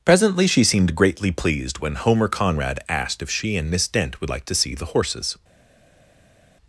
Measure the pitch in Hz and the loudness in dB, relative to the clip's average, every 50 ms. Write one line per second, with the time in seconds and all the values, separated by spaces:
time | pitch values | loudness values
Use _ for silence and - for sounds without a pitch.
0 | _ - 175 185 220 214 185 175 196 180 - 139 110 - - 101 92 85 80 80 | _ 6 6 6 6 2 2 2 2 4 4 4 4 4 4 4 2 2 4 4
1 | 95 95 - - 101 95 87 - - 87 78 71 64 64 - - - 76 73 - | 4 4 4 0 -4 -4 -2 0 -2 -2 -2 -2 -6 -8 -8 -6 -6 -6 -6 -2
2 | - 117 117 113 110 104 - - 104 92 80 73 67 65 67 65 - - 82 73 | 2 2 4 4 2 0 0 -2 0 0 0 0 -2 -4 -6 -8 -6 -6 -4 -4
3 | 64 - - - 80 76 - - - 110 104 87 76 78 87 90 - - - 113 | -4 -6 -8 -10 -8 -6 -6 -4 -4 -4 -4 -2 -2 -2 -2 -2 -2 0 0 -2
4 | 82 67 - - 92 85 62 67 - - 95 - - - - - - - - 120 | -2 -2 -6 -8 -8 -6 -6 -8 -6 -6 -2 -2 -2 -4 -4 -10 -10 -2 -2 -2
5 | 95 - - - - - - _ _ _ _ _ _ _ _ _ _ _ _ _ | -2 -2 -6 -6 -8 -8 -10 _ _ _ _ _ _ _ _ _ _ _ _ _
6 | _ _ _ _ _ _ _ _ _ _ _ _ _ | _ _ _ _ _ _ _ _ _ _ _ _ _